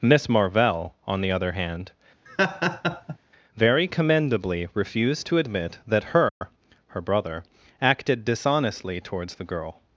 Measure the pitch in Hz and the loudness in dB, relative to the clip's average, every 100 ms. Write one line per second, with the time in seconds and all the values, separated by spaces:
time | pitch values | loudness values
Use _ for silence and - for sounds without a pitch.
0 | 120 147 - 113 98 101 117 85 85 _ | 6 6 6 2 4 4 2 0 -8 _
1 | - 95 95 92 90 90 87 85 92 _ | -6 -2 0 0 -2 -4 -6 -6 -10 _
2 | _ _ - - 190 - 170 - - - | _ _ -14 -4 -4 -2 -6 -4 -6 -6
3 | - - _ _ _ 110 113 135 180 - | -14 -16 _ _ _ 2 4 4 0 0
4 | 156 156 147 110 95 87 87 104 98 113 | 4 4 2 0 0 -4 -2 -4 -2 0
5 | 120 147 - 170 135 101 85 - - 107 | 0 -2 -2 -2 0 -4 -4 -8 0 0
6 | - 170 127 _ - _ _ _ _ 95 | 4 2 2 _ -16 _ _ _ _ -8
7 | 85 101 87 80 - _ - _ 131 139 | 0 -2 -2 -10 -12 _ -20 _ 0 2
8 | - 120 110 117 139 147 123 - 95 90 | 0 -2 0 0 2 2 0 -4 -8 -8
9 | - 95 87 - 87 87 80 - _ | -6 -8 -8 -10 -8 -6 -8 -14 _